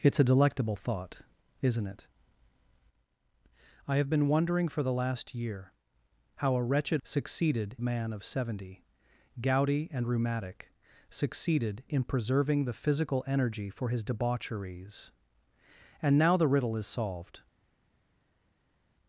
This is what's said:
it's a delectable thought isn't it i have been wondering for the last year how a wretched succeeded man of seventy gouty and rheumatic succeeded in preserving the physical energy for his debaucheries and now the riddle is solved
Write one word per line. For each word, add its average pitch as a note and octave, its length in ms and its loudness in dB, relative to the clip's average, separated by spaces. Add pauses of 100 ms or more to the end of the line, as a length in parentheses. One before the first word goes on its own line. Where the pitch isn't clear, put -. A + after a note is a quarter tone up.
it's - 180 4
a C#3+ 40 8
delectable C3 520 4
thought F#2 440 -6 (420)
isn't A#2 240 0
it F#2+ 220 -10 (1800)
i C#3 100 0
have C#3+ 120 0
been D3 180 4
wondering E3+ 400 2
for D3+ 160 -2
the B2+ 100 0
last B2+ 420 -4
year G#2+ 380 -6 (640)
how C3+ 180 2
a B2 80 0
wretched C#3+ 400 0
succeeded B2+ 800 -2
man A#2+ 300 -2
of G#2 120 -8
seventy G2+ 600 -6 (560)
gouty C#3 540 2
and B2 140 -2
rheumatic A#2 640 -2 (380)
succeeded A#2+ 800 -2
in C#3 140 0
preserving C3+ 600 0
the A#2+ 80 -4
physical C#3+ 540 -2
energy A#2+ 420 0
for A#2+ 200 -4
his A#2+ 140 -2
debaucheries G#2+ 1080 -6 (920)
and C#3+ 160 6
now E3 200 6
the E3 100 4
riddle B2+ 280 2
is A2 120 -2
solved F#2+ 540 -6 (1700)